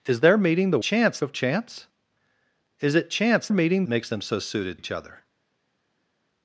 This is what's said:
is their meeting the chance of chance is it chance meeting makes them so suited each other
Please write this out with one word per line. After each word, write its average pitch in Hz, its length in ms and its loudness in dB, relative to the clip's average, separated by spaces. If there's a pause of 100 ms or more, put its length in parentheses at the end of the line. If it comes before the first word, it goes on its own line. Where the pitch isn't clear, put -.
is 120 140 -2
their 165 180 6
meeting 185 340 2
the 143 100 2
chance 214 400 0
of 135 100 -4
chance - 560 -4 (920)
is 147 160 0
it 170 140 2
chance 220 420 0
meeting 185 380 2
makes 117 220 -2
them 107 140 -4
so 107 160 -4
suited 92 420 -6
each - 160 -14
other 82 320 -10 (1200)